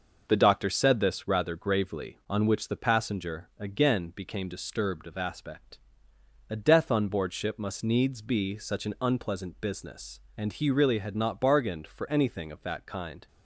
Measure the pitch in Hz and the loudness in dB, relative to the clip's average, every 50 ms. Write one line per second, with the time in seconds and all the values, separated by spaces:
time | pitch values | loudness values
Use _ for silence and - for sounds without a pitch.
0 | _ _ _ _ _ - 107 104 107 104 98 - - 98 - - - 135 131 113 | _ _ _ _ _ 0 4 6 8 6 6 4 -2 -4 -2 2 4 4 4 4
1 | 101 95 - - - - 95 90 85 87 85 82 - 101 98 98 95 - 85 76 | 2 0 0 -2 -2 0 0 0 0 -2 -6 -4 -2 0 2 2 0 -2 -6 -8
2 | 65 57 - _ _ - 98 107 107 110 110 - - - 101 - - 123 113 113 | -8 -10 -12 _ _ -4 -2 0 4 2 2 2 0 -8 -8 -2 0 2 2 2
3 | - - 104 92 87 87 80 82 - _ _ - 101 101 98 117 147 143 117 95 | 0 -2 -8 -6 -6 -6 -8 -8 -12 _ _ -12 -10 -10 0 2 2 2 2 0
4 | 87 85 - - 92 - - 101 95 90 87 - - - - 117 104 98 90 80 | -2 -6 -10 -12 -10 -8 -6 -6 -6 -6 -8 -8 -10 -6 -4 -2 -2 -2 -4 -6
5 | - 82 82 95 90 90 - - _ 78 78 - - _ - - _ - - _ | -10 -12 -8 -6 -6 -6 -6 -10 _ -14 -14 -14 -18 _ -20 -20 _ -20 -20 _
6 | - - _ _ - _ _ - - - 110 110 104 151 160 160 - - 123 107 | -20 -20 _ _ -20 _ _ -20 -10 -8 -8 0 6 6 6 6 6 4 2 2
7 | 107 98 101 101 95 90 - - - 107 - - 104 98 - - - 113 117 123 | 2 2 0 0 0 0 -4 -4 -4 -6 -4 -4 -6 -6 -6 -4 -2 2 2 4
8 | 131 135 131 110 104 110 123 107 98 98 101 104 - - 104 98 - 107 101 - | 2 2 -2 -6 -4 -2 0 0 0 -2 -4 -8 -6 -6 -6 -4 -4 -6 -4 0
9 | 127 123 127 120 - - 101 90 95 87 87 - - 104 95 - - 69 65 - | 0 0 0 0 -2 -4 -4 -4 -6 -10 -8 -6 -4 -4 -4 -6 -10 -14 -14 -14
10 | - - - - - - - - 104 104 - - 151 147 127 139 147 135 117 104 | -16 -16 -16 -18 -20 -18 -10 -4 -4 -4 -2 0 0 2 4 4 4 4 4 0
11 | 98 107 95 107 113 113 92 - 127 131 143 147 123 107 87 80 78 - - - | -2 -4 -2 -2 -2 -2 0 0 4 4 4 4 2 0 -4 -6 -10 -14 -10 -10
12 | 107 - 151 147 143 120 - 95 80 78 73 - _ 90 82 - _ - - 95 | -6 -2 2 2 2 2 0 -6 -8 -8 -10 -8 _ -6 -8 -6 _ -10 -8 -8
13 | 87 82 69 - - _ _ _ _ | -8 -8 -10 -14 -18 _ _ _ _